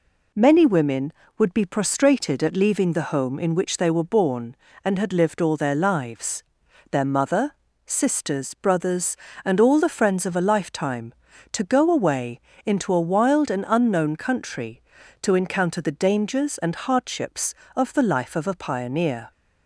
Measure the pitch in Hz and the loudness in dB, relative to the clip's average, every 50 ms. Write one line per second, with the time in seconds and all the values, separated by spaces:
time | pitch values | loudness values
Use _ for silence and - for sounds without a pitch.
0 | _ _ _ _ _ _ _ 208 220 277 311 349 330 262 196 165 151 143 135 131 | _ _ _ _ _ _ _ 4 6 6 8 8 6 6 6 4 2 2 0 -2
1 | 135 156 - _ _ _ _ - 220 202 _ 233 202 - - 214 190 - - - | -4 -6 -8 _ _ _ _ 0 0 2 _ -2 -2 -2 -2 -4 -2 -2 0 2
2 | 277 277 285 - - - 143 - 156 156 165 185 196 214 202 208 190 175 156 165 | 4 4 4 4 0 -4 -2 -2 -2 -2 0 2 2 2 2 2 0 0 0 -2
3 | 143 - - 143 131 127 131 - 175 165 165 165 - - - - 185 170 160 170 | -2 -2 -2 -2 -2 -2 -4 -4 -2 -2 -2 -2 -2 -4 -4 -2 0 0 2 0
4 | 165 165 - 220 185 143 127 120 117 117 - _ _ _ - - _ 190 196 185 | -2 2 2 2 2 2 -2 -4 -8 -10 -14 _ _ _ -20 -6 _ -2 -2 -2
5 | 214 190 185 175 170 156 - - 175 160 156 147 151 143 143 147 180 202 190 151 | -2 -2 2 2 2 2 0 -2 0 0 0 0 0 -2 0 0 0 0 0 -2
6 | 127 117 113 - - - - - _ _ _ _ _ _ _ _ _ _ - 143 | -4 -6 -12 -10 -8 -8 -8 -10 _ _ _ _ _ _ _ _ _ _ -2 -2
7 | 135 139 139 139 139 - 170 196 262 294 _ _ _ _ _ _ _ - - - | 0 0 0 0 0 0 0 -2 -2 -4 _ _ _ _ _ _ _ -8 -4 -2
8 | - 269 - - - - 147 139 131 - - _ - 202 185 180 180 185 180 180 | -2 -2 -2 -4 -4 -4 -4 -4 -6 -10 -14 _ 0 0 0 2 0 -2 -2 -2
9 | 180 - - _ - - - - - 196 196 185 226 254 285 302 349 330 - - | -4 -6 -6 _ -14 -20 -20 -8 -2 0 4 4 6 6 6 4 2 0 0 0
10 | 233 202 190 185 - 190 175 180 180 202 214 208 175 - - - 165 139 127 120 | 0 0 2 0 -4 -2 -2 0 0 2 0 0 -2 -6 -8 -6 -6 -6 -6 -6
11 | 113 117 _ _ _ _ - - - _ - - 208 _ 254 269 311 339 349 294 | -10 -14 _ _ _ _ -20 -20 -16 _ -8 -8 -2 _ 2 4 4 4 2 4
12 | 202 160 139 131 123 120 120 - _ _ _ - _ 214 202 190 - - 185 175 | 2 2 0 0 -4 -8 -10 -14 _ _ _ -10 _ -2 -2 -2 0 0 0 0
13 | 170 165 190 202 233 254 285 302 294 262 196 190 196 - 220 233 247 233 196 165 | 2 2 2 2 4 4 4 2 2 0 -2 -4 -2 0 2 2 2 2 2 0
14 | 156 151 151 - - - 254 - - - - - 120 113 117 _ _ _ _ - | 0 0 -4 -4 -4 -4 -4 -4 -6 -10 -10 -8 -10 -10 -12 _ _ _ _ -20
15 | - - _ _ - - 190 185 185 - - 202 185 170 - 180 156 165 143 _ | -20 -20 _ _ 0 0 2 2 0 -2 -2 -2 -2 0 -2 -4 -4 -4 -4 _
16 | - 190 202 208 214 190 - 262 285 285 - - - 165 170 - - - 262 254 | 0 2 2 2 0 -2 -2 -2 -2 -2 -4 -4 -4 -4 -4 -4 -2 0 0 0
17 | _ - - - - - _ - - - - _ - - - - 262 - - 294 | _ -4 -8 -8 -8 -8 _ -8 -8 -8 -8 _ -20 -10 -4 -4 -4 0 0 0
18 | 262 202 151 127 120 - - 170 147 196 185 _ - - 139 123 123 123 131 160 | 2 2 0 0 -2 -4 -6 -4 -4 -4 -6 _ -6 -6 -6 -6 -4 -4 -2 0
19 | 175 151 123 117 110 - _ _ _ _ _ _ _ | 0 0 -2 -4 -10 -16 _ _ _ _ _ _ _